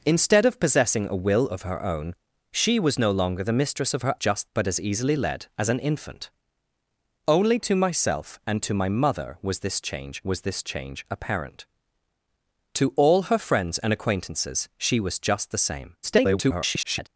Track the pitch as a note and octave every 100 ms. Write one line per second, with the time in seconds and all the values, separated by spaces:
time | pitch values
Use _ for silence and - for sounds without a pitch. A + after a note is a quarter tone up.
0 | - E3 - G#3 E3 - D#3+ C#3 A#2 A2+
1 | G2+ F#2+ F#2+ G#2 C3 F#2 F2+ F#2 G2 D#2+
2 | D#2+ - _ _ _ - - A#3 D#3+ B2
3 | A2 G2 F#2 F2+ G2 A#2 C#3+ - C#3 C3+
4 | C3 - G#2 G2+ - - G2 F2+ G2 G2+
5 | C3 D3+ F2+ C2+ - - G#2+ B2+ C#3+ D3+
6 | - - - _ _ _ _ _ _ _
7 | _ _ - D#3+ G#3+ A#3 - F#3+ F#3 D#3+
8 | - D2+ - - - G#2+ - G2+ F#2+ G#2+
9 | C#3+ - B1+ - G2 F#2 G2 - - C#2+
10 | C#2 C#2 F#2+ F#2 G2 - - D2+ C#2 C#2
11 | - - - G2 C#2 - - _ _ _
12 | _ _ _ _ _ _ _ - C#3 -
13 | C#3+ F#3 F3+ A3+ - A#2+ F2 - A2 G#2+
14 | - G2 - F2 - C2+ - _ - A#2+
15 | F#2+ - - G2+ - G#2 - D2 C2 -
16 | - - C4 F#3+ - F2 - - - -
17 | -